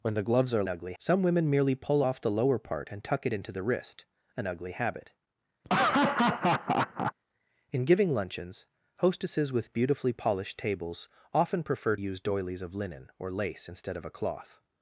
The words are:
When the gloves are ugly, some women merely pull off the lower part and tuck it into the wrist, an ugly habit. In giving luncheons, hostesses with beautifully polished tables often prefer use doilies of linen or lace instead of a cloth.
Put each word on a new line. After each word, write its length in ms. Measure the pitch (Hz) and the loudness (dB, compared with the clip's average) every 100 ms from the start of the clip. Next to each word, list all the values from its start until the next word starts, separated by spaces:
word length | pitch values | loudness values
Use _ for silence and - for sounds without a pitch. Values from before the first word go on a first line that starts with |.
When 140 | 113 | 0
the 80 | 107 | 0
gloves 300 | 104 123 127 | 2 2 4
are 100 | 113 92 | 0 0
ugly, 280 | 87 90 90 | -4 -8 -6
some 240 | - 185 | 0 2
women 260 | 180 175 156 | 4 4 4
merely 260 | 143 139 | 4 2
pull 280 | 131 - 147 | 0 2 2
off 180 | 131 127 | 2 0
the 120 | 117 | -2
lower 280 | 104 131 120 | 2 2 2
part 300 | - 76 - | -2 -6 -6
and 100 | 104 | -12
tuck 240 | - 139 | -4 -2
it 60 | 127 | 0
into 200 | 107 92 | -4 -6
the 120 | 95 | -4
wrist, 420 | 101 123 - - _ _ _ | -2 -2 -4 -20 _ _ _
an 100 | - | -6
ugly 280 | 98 85 90 | -6 -6 -8
habit. 400 | - 117 85 - _ _ _ _ _ - - 659 285 285 - 233 - 180 160 - - - - - _ _ _ _ _ _ | -4 -4 -4 -16 _ _ _ _ _ -2 2 4 4 2 4 2 2 2 2 2 0 0 -4 -6 _ _ _ _ _ _
In 160 | 135 127 | -2 4
giving 260 | 185 196 | 4 6
luncheons, 540 | 120 92 - 90 92 - _ _ - | 2 -2 -8 -10 -14 -20 _ _ 0
hostesses 520 | 180 180 180 - 147 | 2 2 -4 -2 0
with 220 | 123 - | 0 -2
beautifully 400 | 117 127 135 127 | 0 2 2 0
polished 460 | 117 113 95 95 - | 0 0 0 -4 -4
tables 500 | 110 95 85 87 - _ _ | -2 -2 -4 -8 -14 _ _
often 300 | 151 170 180 | 2 2 -2
prefer 340 | 151 131 113 104 | -2 -2 0 0
use 240 | 98 92 | -2 -4
doilies 420 | - 98 90 90 | -2 -2 -2 -6
of 120 | 90 | -6
linen 360 | 98 98 69 65 _ | -6 -6 -8 -16 _
or 120 | 92 | -6
lace 380 | 95 98 82 - | -2 -2 -4 -14
instead 280 | 87 - 85 | -10 -8 -6
of 100 | 78 | -8
a 40 | |
cloth. 480 | - 98 78 - - _ _ | -4 -4 -4 -12 -20 _ _